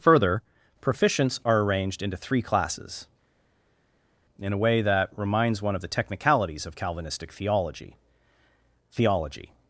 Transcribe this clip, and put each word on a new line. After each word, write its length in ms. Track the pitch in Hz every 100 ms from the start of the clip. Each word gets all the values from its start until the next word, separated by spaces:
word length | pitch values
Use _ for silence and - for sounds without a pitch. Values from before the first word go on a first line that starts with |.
Further, 400 | - 160 95 98 _ _ _ _
proficients 580 | - 120 208 - 131 -
are 140 | 120 110
arranged 420 | 104 95 95 -
into 160 | 101 92
three 240 | - 131
classes, 640 | - 101 78 - - - - _ _ _ _ _ _ _ _ _ _ _ _ -
in 120 | 101
a 60 | 101
way 240 | 113 113
that 280 | 104 98 95
reminds 460 | - 101 107 117 104
one 140 | 104
of 60 | 98
the 80 | -
technicalities 760 | - - 95 143 139 90 76 85
of 80 |
Calvinistic 580 | - 92 85 80 - 78
theology 640 | - 98 104 82 69 50 - _ _ _ _ _ _ _ _ _
theology. 640 | - 110 92 76 - - _